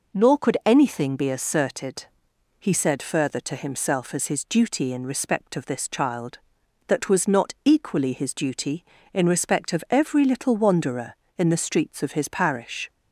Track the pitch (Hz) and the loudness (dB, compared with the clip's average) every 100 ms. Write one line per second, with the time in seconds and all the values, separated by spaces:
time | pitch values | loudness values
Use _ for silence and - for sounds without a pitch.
0 | _ 190 240 285 - - - 262 277 - | _ 2 4 6 2 2 4 6 6 2
1 | 139 135 139 131 - 160 135 - 135 - | -2 0 -2 -2 -2 0 0 -4 -10 -10
2 | - _ _ _ _ _ - 170 170 139 | -18 _ _ _ _ _ -2 2 0 -2
3 | - 165 143 123 - 143 143 131 - 135 | -2 0 0 -2 -8 -8 -8 -6 -2 -2
4 | - 143 - 147 - 226 233 - 131 127 | -4 -8 -4 -6 0 0 0 0 -4 -4
5 | 127 139 - 165 _ 151 - 139 - - | -6 -6 -4 -4 _ -12 -8 -8 -6 -4
6 | 135 120 120 - _ _ _ _ - - | -2 -2 -10 -14 _ _ _ _ -2 -2
7 | - 190 - 196 - - 277 302 - 165 | 2 0 4 2 0 -2 2 2 2 -2
8 | 135 123 135 - 143 127 147 156 _ _ | -2 -4 -6 -4 -4 -4 -6 -6 _ _
9 | _ 196 175 175 - 185 - 165 - 254 | _ 0 2 2 0 -2 0 -6 0 0
10 | 311 294 269 254 - 214 214 175 147 123 | 2 2 2 0 0 2 4 2 0 -6
11 | 113 - _ - 175 165 - 175 151 - | -10 -16 _ 0 2 2 0 0 -2 -6
12 | 143 156 139 - 175 123 - - - _ | -4 -4 -6 -2 -2 -2 -10 -12 -12 _
13 | _ | _